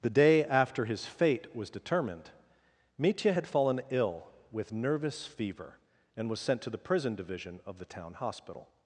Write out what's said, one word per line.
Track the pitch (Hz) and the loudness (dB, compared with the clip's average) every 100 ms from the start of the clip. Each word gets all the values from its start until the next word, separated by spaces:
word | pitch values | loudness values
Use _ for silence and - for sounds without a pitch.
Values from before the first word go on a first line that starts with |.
The | 120 | 4
day | 117 147 160 | 6 8 8
after | 147 135 127 - | 6 4 4 0
his | 113 107 | -2 -4
fate | - - 170 120 - | -6 0 2 2 -4
was | 120 101 | -10 -8
determined, | 104 - 175 123 82 - - _ _ _ _ _ - | -10 -2 0 0 -6 -14 -20 _ _ _ _ _ 0
Mitya | 160 - 208 | 0 2 2
had | 180 165 | 2 0
fallen | 147 135 127 - | 2 2 0 -2
ill | 127 107 82 - - _ | 0 0 -2 -14 -20 _
with | 110 101 | -8 -6
nervous | 110 127 151 151 - | -2 0 0 -2 -6
fever, | - - 104 90 76 - _ _ _ | -14 -6 -6 -6 -14 -18 _ _ _
and | - 113 | -8 -6
was | 110 | -2
sent | - 123 | 0 -2
to | 127 | -2
the | 110 | -8
prison | - 185 139 | -2 0 0
division | 101 87 90 92 90 | -4 -8 -8 -10 -12
of | - 90 | -14 -14
the | |
town | 90 101 85 | -14 -12 -14
hospital. | 85 120 - - - 120 _ | -8 -8 -8 -14 -16 -18 _